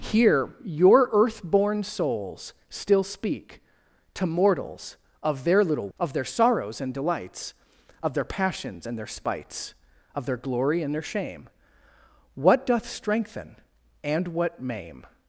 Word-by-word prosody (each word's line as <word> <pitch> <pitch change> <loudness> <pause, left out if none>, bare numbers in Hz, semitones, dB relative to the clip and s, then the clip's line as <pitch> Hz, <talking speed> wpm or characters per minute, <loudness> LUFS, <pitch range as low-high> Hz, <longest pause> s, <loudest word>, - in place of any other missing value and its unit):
Here, 220 +1 +4
your 185 - +7
earth 220 +1 +3
born 205 +4 +2
souls 210 +2 -4 0.2
still 195 -1 +2
speak 195 +1 -7 0.5
To 185 - -1
mortals, 180 +3 0 0.3
of 150 -4 -1
their 190 +7 +5
little; 155 - -1
Of 170 -6 -2
their - - -1
sorrows 230 - +1
and 130 -2 -5
delights; 140 - -4 0.5
Of - - -1
their - - 0
passions 190 -9 -4
and 115 -1 -6
their 110 - -8
spites; - - -6 0.4
Of 145 -3 -6
their 130 -1 -2
glory 135 +6 -1
and 145 -1 -3
their 155 - -2
shame; - - -6 0.9
What 185 - +5
doth 240 -2 +1
strengthen 220 -1 -4 0.5
and 160 +5 -1
what 170 -1 -3
maim. 95 - -9
175 Hz, 135 wpm, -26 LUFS, 135-210 Hz, 0.9 s, your